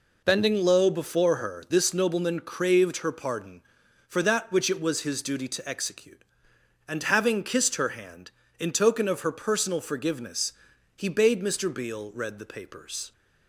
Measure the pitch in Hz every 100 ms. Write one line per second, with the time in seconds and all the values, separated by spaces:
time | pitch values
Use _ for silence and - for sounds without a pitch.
0 | _ _ - 196 214 208 180 180 190 165
1 | 151 165 175 139 110 87 - 180 170 175
2 | 185 175 175 170 - - 180 180 180 156
3 | 160 - 139 117 95 90 _ _ _ _
4 | _ 175 175 226 226 185 185 185 160 151
5 | 151 131 131 139 131 - 139 131 - -
6 | - - _ _ _ _ _ _ - 156
7 | - 202 226 214 - 254 247 - 131 117
8 | 95 85 92 _ _ _ 170 - 214 226
9 | 202 180 165 - - 208 190 170 - 143
10 | 151 143 110 85 - _ _ _ _ _
11 | 196 170 220 220 196 - 190 127 120 110
12 | 107 117 110 104 107 110 90 98 - -
13 | - _ _ _